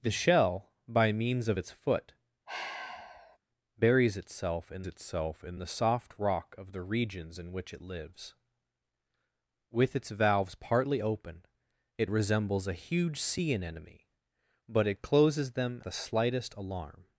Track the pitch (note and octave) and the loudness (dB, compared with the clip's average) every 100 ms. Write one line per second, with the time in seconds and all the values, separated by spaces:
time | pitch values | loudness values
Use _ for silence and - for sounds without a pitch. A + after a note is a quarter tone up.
0 | A#2 - - F3 F#2+ F#2 - _ - A2+ | -2 2 4 6 4 0 -10 _ -2 4
1 | A2 G#2+ A#2 B2 A2+ F#2 - - - A2+ | 4 4 0 0 0 0 -2 -6 0 0
2 | - _ _ _ - - - - - - | -2 _ _ _ -12 -10 -8 -10 -12 -14
3 | - - - _ _ _ _ _ A2+ C3 | -16 -20 -20 _ _ _ _ _ 4 6
4 | A#2+ G2 - - F2+ E2+ - F#2+ F#2 - | 4 2 -10 -6 -4 -4 -6 -10 -10 -10
5 | - F2 D#2+ D#2+ D2+ F2+ F2 - A2+ A#2+ | -8 -4 -4 -6 -12 -10 -8 0 2 0
6 | - - G2+ F#2 - - F#2+ F#2+ F#2 A2+ | -4 -4 0 0 -4 -18 -12 -10 -2 -2
7 | A2+ F#2 D#2+ E2 F2 F#2 - - F#2 F2 | -2 -4 -10 -12 -8 -8 -8 -14 -10 -10
8 | D#2 - - _ _ _ _ _ _ _ | -10 -14 -20 _ _ _ _ _ _ _
9 | _ _ _ _ _ _ _ A#2 B2+ - | _ _ _ _ _ _ _ 0 2 0
10 | - G#2 G#2+ G2+ G2 - - A#2+ C3+ C3+ | -6 2 4 4 0 -6 0 0 2 0
11 | G#2+ A2 F2 E2 _ _ _ _ _ - | 0 -2 -8 -16 _ _ _ _ _ -4
12 | G#2 G#2+ G2+ G#2+ G#2 G2 F#2+ F2 - E3+ | 0 2 2 2 2 0 -2 -6 -2 0
13 | E3+ D3 - - E3 A2 F2 D#2+ E2 E2 | 0 -2 -2 -2 0 -2 -2 -10 -14 -20
14 | _ _ _ _ _ _ - A2 G#2 G2+ | _ _ _ _ _ _ 0 2 2 0
15 | - D3 D3+ D3 C3+ B2 B2 A#2+ - - | 2 6 6 4 -4 -2 -4 -4 -8 -8
16 | - A2 A#2 B2 - - F#2+ F#2 D2+ - | -2 0 2 0 -6 -10 -8 -6 -8 -16
17 | - | -20